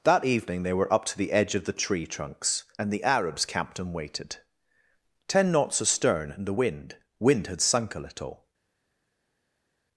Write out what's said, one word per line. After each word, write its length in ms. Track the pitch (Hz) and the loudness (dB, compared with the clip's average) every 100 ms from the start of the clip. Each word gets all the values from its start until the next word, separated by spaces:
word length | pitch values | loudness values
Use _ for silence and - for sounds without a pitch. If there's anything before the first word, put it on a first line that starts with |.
That 220 | 156 175 | 6 4
evening 400 | 135 120 - 90 | 4 0 0 -2
they 80 | 90 | 0
were 200 | 92 95 | 0 4
up 100 | 110 - | 2 2
to 120 | - | -4
the 140 | 98 | 2
edge 240 | 101 101 101 | 2 2 0
of 100 | 95 | -2
the 80 | |
tree 340 | - - 92 80 | -6 -2 -2 -2
trunks 560 | - 71 - - - - - | -8 -10 -4 -4 -4 -8 -6
and 120 | 104 | -4
the 140 | 101 | 0
Arabs 420 | 123 131 87 73 | 2 2 0 -4
camped 360 | - 92 80 - | -4 -4 -4 -6
and 160 | 90 | -6
waited 420 | 85 76 - - - _ _ _ _ _ _ _ _ - | -6 -8 -10 -12 -16 _ _ _ _ _ _ _ _ 0
ten 240 | 196 190 | 2 4
knots 300 | 160 - - | 4 2 0
astern 520 | 110 - 135 85 76 | 0 2 2 2 -4
and 140 | 76 98 | -6 -4
the 140 | 98 | 0
wind 380 | 123 73 - - _ _ | 0 -2 -14 -20 _ _
wind 260 | 117 127 85 | 4 4 0
had 160 | 85 | -2
sunk 320 | - 120 110 | 0 0 -2
a 60 | 80 | -10
little. 480 | 71 - 67 - _ _ _ _ _ _ _ _ _ _ _ _ _ _ _ | -12 -10 -12 -12 _ _ _ _ _ _ _ _ _ _ _ _ _ _ _